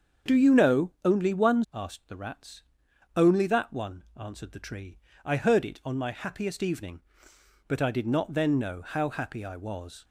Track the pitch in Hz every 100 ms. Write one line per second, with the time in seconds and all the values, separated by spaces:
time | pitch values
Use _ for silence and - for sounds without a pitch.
0 | _ _ - 262 269 254 151 127 175 _
1 | 180 202 180 190 220 240 226 117 95 -
2 | _ 92 101 - - - _ _ _ _
3 | _ - 170 190 196 233 - 131 101 92
4 | _ - 107 101 101 104 - 104 95 -
5 | _ _ - 143 226 220 - - 135 131
6 | 123 - 190 - 202 - 190 139 98 85
7 | _ _ - _ _ _ _ 143 131 120
8 | 113 143 - 156 156 143 101 90 - 156
9 | 151 - 120 113 101 90 104 95 87 -
10 | _